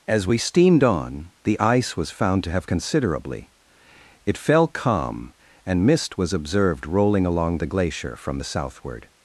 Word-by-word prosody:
As 110 -3 +1
we 115 +4 +1
steamed 175 +3 +5
on, 75 - 0
the 105 0 0
ice 120 +3 +2
was - - -4
found 95 0 -1
to 85 - -6
have 90 -2 -3
considerably; - - -3 0.7
it - - -1
fell 160 +2 +4
calm, 105 - -3 0.3
and 95 +2 +1
mist 160 -7 +2
was 95 0 -1
observed 85 -3 -1
rolling 100 +1 +2
along 85 -1 -1
the - - -5
glacier 90 -4 -3
from 70 - -8
the 70 - -7
southward. - - -8
95 Hz, 160 wpm, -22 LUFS, 85-115 Hz, 0.7 s, steamed